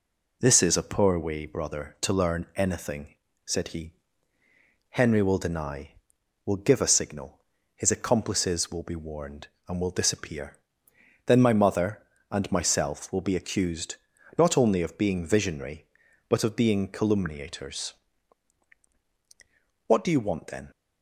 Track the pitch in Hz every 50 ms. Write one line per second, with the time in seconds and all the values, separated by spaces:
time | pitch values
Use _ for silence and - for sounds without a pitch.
0 | _ _ _ _ _ _ _ _ - 131 - - - 85 - 87 - - - -
1 | 104 95 90 85 78 80 78 76 78 73 - 87 78 73 - 76 73 73 - _
2 | - - 98 95 90 85 85 85 87 _ _ - 98 92 90 - - - 73 73
3 | 73 73 _ _ _ _ _ _ _ - - 95 85 - - 85 82 82 _ _
4 | _ _ _ _ _ _ _ _ _ _ _ _ _ _ _ _ _ _ - -
5 | 127 117 113 107 101 95 95 90 - 87 85 82 76 71 71 69 73 - _ -
6 | _ _ _ _ _ _ _ _ _ 107 101 90 - - 135 - 92 - - -
7 | 80 - - 73 67 67 _ _ _ _ _ _ _ _ _ _ - 95 107 -
8 | - - 127 110 104 - 101 - - 95 87 82 - - 87 85 82 - 87 82
9 | 78 78 76 73 73 71 71 73 - - _ _ _ - 90 90 90 90 - -
10 | 101 - - - - - 82 73 69 - - _ _ _ _ _ _ _ _ _
11 | _ _ _ _ _ - 123 127 123 120 113 104 104 95 - 87 87 101 110 -
12 | _ _ _ _ _ _ 113 101 95 - 98 90 87 - - 92 78 71 73 -
13 | - - - 95 90 104 92 87 - - - 104 92 87 85 80 - - - _
14 | _ _ _ _ _ - - - 165 175 - 143 127 110 95 90 85 80 - -
15 | 107 101 95 90 82 78 107 107 101 95 80 71 67 67 78 82 _ _ _ _
16 | _ _ _ _ _ _ 113 - - 110 107 - 117 110 104 98 95 90 - -
17 | 110 107 107 101 92 80 78 73 69 - - - 69 69 - - - - - _
18 | _ _ _ _ _ _ _ _ _ _ _ _ _ _ _ _ _ _ _ _
19 | _ _ _ _ _ _ - _ - _ _ _ _ _ _ _ _ _ 226 220
20 | 214 185 165 135 104 101 85 - - - 69 67 71 71 _ _ _ _ _ _